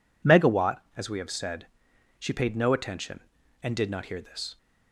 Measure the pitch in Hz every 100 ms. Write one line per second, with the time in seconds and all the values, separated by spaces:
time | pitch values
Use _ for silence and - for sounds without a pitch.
0 | _ _ 143 175 156 101 92 120 _ -
1 | 107 101 87 - 90 85 - _ _ _
2 | _ _ - - 120 110 120 131 - 90
3 | - - _ _ _ _ 123 117 101 95
4 | - 90 80 - - - _ _ _